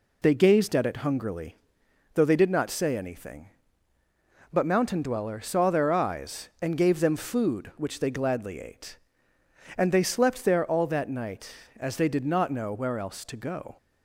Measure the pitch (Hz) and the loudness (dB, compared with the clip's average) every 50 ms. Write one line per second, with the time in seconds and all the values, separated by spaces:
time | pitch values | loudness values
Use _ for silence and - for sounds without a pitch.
0 | _ _ _ _ - 156 147 127 185 190 202 220 202 - - 135 120 120 - - | _ _ _ _ 2 2 4 6 8 8 8 6 6 2 0 0 0 0 -4 -2
1 | - 147 139 127 113 110 87 85 80 80 - _ _ _ _ _ _ _ _ _ | -2 -2 -2 -2 -2 -4 -6 -6 -10 -12 -14 _ _ _ _ _ _ _ _ _
2 | _ _ _ - 156 143 160 156 190 185 185 160 123 - - - 185 151 131 107 | _ _ _ 2 4 4 6 4 4 4 4 -2 -2 -2 -4 -4 -2 -2 -2 -2
3 | 92 90 85 - - - 64 73 80 101 _ _ _ _ _ _ _ _ _ _ | -6 -8 -12 -14 -16 -16 -16 -16 -18 -20 _ _ _ _ _ _ _ _ _ _
4 | _ _ _ _ _ _ _ _ - _ - 170 139 160 180 226 247 233 196 170 | _ _ _ _ _ _ _ _ -20 _ 0 0 2 2 2 2 0 0 -2 -4
5 | 143 131 120 107 104 110 110 110 - - - 180 180 190 170 156 147 147 170 185 | -2 -2 -2 -2 -4 -6 -8 -8 -8 -2 0 2 2 2 2 2 2 2 2 2
6 | 147 101 85 73 69 73 - - - - _ _ - 165 170 147 175 180 180 156 | 0 -2 -4 -8 -10 -12 -14 -14 -16 -18 _ _ -4 -4 0 2 4 4 4 4
7 | 165 156 156 - - - - 247 233 170 120 95 - - - - 151 135 - - | 2 2 2 0 -4 -2 0 0 2 2 0 -2 -8 -14 -8 -6 -6 -6 -4 -2
8 | 147 139 127 131 135 131 127 120 104 98 90 67 - 57 - _ - - - _ | -4 -4 -2 -2 -2 0 -2 -2 -4 -8 -10 -10 -12 -14 -16 _ -18 -18 -18 _
9 | _ _ _ _ _ _ _ _ _ _ _ _ - - - - 185 185 165 185 | _ _ _ _ _ _ _ _ _ _ _ _ -20 -10 -2 0 2 4 4 4
10 | 180 - - - 247 254 254 - - 196 180 175 160 - 160 165 170 147 160 147 | 2 2 2 2 2 2 2 2 2 2 4 4 2 0 0 0 0 0 0 -2
11 | 131 - 135 127 117 107 95 - - - - - - - _ - - 135 123 - | -2 -4 -6 -6 -6 -6 -8 -12 -14 -20 -20 -20 -20 -20 _ -8 -8 -6 0 0
12 | 160 156 135 143 127 147 165 185 180 135 139 123 110 104 104 104 127 127 123 113 | 0 2 2 0 0 0 0 0 0 0 -2 -4 -4 -6 -6 -4 -4 -4 -4 -4
13 | 98 95 - - - - - 110 - 139 180 160 - - - _ _ _ _ _ | -6 -8 -10 -12 -14 -14 -14 -10 -8 -8 -8 -8 -12 -14 -18 _ _ _ _ _